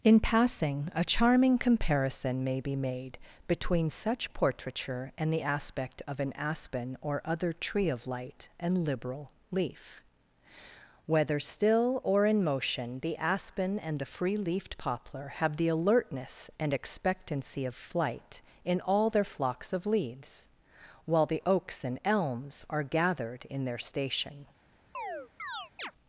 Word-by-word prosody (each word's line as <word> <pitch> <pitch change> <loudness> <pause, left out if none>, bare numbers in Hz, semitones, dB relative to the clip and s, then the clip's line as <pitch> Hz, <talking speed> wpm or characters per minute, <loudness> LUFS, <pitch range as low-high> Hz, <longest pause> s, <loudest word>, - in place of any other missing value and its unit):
In 220 0 +11
passing, 165 - +2
a 165 - +3
charming 250 +5 +7
comparison 135 - +2
may 130 0 0
be 140 +1 -3
made 130 -1 -4 0.3
between 170 -1 +1
such 225 - -1
portraiture 130 0 -2
and 155 -1 0
the 160 0 0
aspect 140 -2 -3
of 140 -1 -7
an 135 -2 -2
aspen 130 -4 -4
or 145 -1 -2
other 165 +1 -1
tree 195 +4 0
of 125 -6 -3
light 125 +2 -8
and 175 +1 +1
liberal 135 -1 -4 0.2
leaf; 180 -6 -4 1.0
whether 155 -2 +3
still 225 - +3
or 200 +1 +5
in 210 -1 +5
motion 130 -4 0
the 160 -1 -2
aspen 190 +3 -1
and 160 -7 -4
the 135 -2 -5
free 185 +3 -1
leafed 195 -1 -3
poplar 135 +2 -6
have 155 -2 +1
the 165 0 +2
alertness 165 - +1
and 155 -2 0
expectancy 150 -3 -1
of 125 -2 -4
flight - - -4 0.2
in 180 +1 +1
all 210 +4 +3
their 210 -2 +4
flocks 130 -9 -4
of 185 0 -2
leaves, 145 - -2 0.6
while 160 -1 +4
the 160 -1 -2
oaks 185 -4 +2
and 125 0 -4
elms 145 - 0
are 150 0 +1
gathered 140 -5 0
in 135 -1 -3
their 120 -1 -3
station. 140 +1 -2
155 Hz, 140 wpm, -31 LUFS, 135-185 Hz, 1.0 s, In